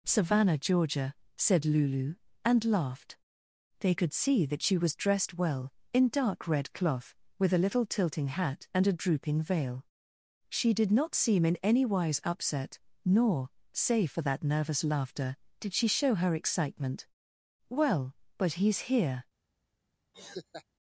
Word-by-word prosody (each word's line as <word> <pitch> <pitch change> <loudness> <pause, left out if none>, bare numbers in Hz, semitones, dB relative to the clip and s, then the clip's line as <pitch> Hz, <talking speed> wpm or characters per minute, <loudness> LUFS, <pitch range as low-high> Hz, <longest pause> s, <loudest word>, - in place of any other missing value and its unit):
"Savannah, 210 -4 +3
Georgia," 145 -4 0 0.2
said 180 -7 +3
Lulu, 145 -1 +1 0.3
and 235 -1 +3
laughed. 165 - -2 0.6
They 185 -2 +2
could 170 -3 -2
see 255 - +2
that 145 +1 -5
she 190 - +3
was 170 -3 0
dressed 200 -3 0
well, 145 -7 -2 0.2
in 255 0 +5
dark 230 -8 -2
red 145 -3 -1
cloth, 150 -8 -2 0.2
with 190 -2 +2
a 180 - +4
little 200 +7 +1
tilting 165 -9 -1
hat 145 -1 -4
and 185 +1 +3
a 200 - +4
drooping 155 -3 -1
veil. 140 -7 -3 0.6
She 230 -2 +2
did 215 -1 +1
not 295 +9 +2
seem 195 -8 +4
in 170 +2 +2
any 235 +7 +4
wise 175 - 0
upset, 150 -5 -3 0.3
nor, 185 - +3 0.2
save 220 - +2
for 165 - -4
that 135 0 -2
nervous 150 0 0
laughter, 135 -3 -2 0.2
did 205 -4 -7
she 230 - +3
show 265 +3 +3
her 180 -3 +1
excitement. 145 -5 -2 0.6
"Well, 210 - 0 0.2
but 175 -5 0
he's 200 +3 +1
here 155 - 0
175 Hz, 145 wpm, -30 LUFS, 145-205 Hz, 0.6 s, in